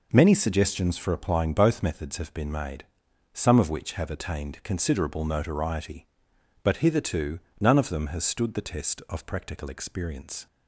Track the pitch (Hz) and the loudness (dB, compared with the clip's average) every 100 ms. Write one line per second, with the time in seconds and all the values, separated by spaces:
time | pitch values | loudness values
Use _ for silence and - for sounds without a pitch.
0 | _ 117 185 202 110 98 101 - 87 87 | _ 6 8 6 4 2 2 2 -2 -2
1 | - 82 - 85 80 78 107 - 85 - | -4 -4 0 0 0 4 4 4 -4 -4
2 | 69 - 82 - 73 76 71 69 - _ | -10 -8 -8 -8 -6 -6 -8 -10 -18 _
3 | _ _ _ - 127 120 82 76 - - | _ _ _ 0 6 6 6 -2 -6 -6
4 | 82 76 - 78 73 - - 90 - 101 | -6 -6 -6 -6 -8 -10 -6 -2 0 0
5 | 76 78 78 76 76 76 80 80 - 76 | 0 -2 -2 -2 -2 -4 -2 -4 -8 -16
6 | _ _ _ _ _ _ 101 - 160 156 | _ _ _ _ _ _ -2 2 2 0
7 | - 82 73 82 _ _ 110 143 - 82 | -2 -4 -4 -8 _ _ 4 4 2 -4
8 | 76 82 - - 117 107 - 82 - - | -4 -4 -6 -4 -4 -4 -8 -8 -8 -10
9 | - 87 - 92 - 90 71 67 - - | -8 -10 -8 -10 -8 -12 -10 -12 -10 -8
10 | 85 67 - - - _ | -6 -8 -12 -16 -16 _